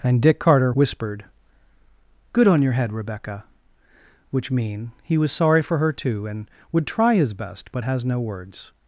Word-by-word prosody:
And 125 -1 +3
Dick 155 +5 +5
Carter 135 -6 +5
whispered, 115 -6 -1 1.1
"GOOD 240 -1 +5
ON 170 -7 +6
YOUR 135 -2 +2
HEAD, 120 -3 -1
REBECCA!" 105 -2 -8 0.9
which 130 0 -4
mean 115 -2 -4
he 165 - -1
was 155 -2 +1
sorry 160 +1 +4
for 165 0 -2
her 160 +1 +2
too, 110 -8 -4
and 105 0 -9 0.2
would 165 -1 +1
try 230 +7 +2
his 145 - +2
best, 100 -2 -11
but 125 -3 -6
has 130 +1 -3
no 125 -1 -1
words. 95 -5 -9
125 Hz, 175 wpm, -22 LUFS, 110-155 Hz, 1.1 s, ON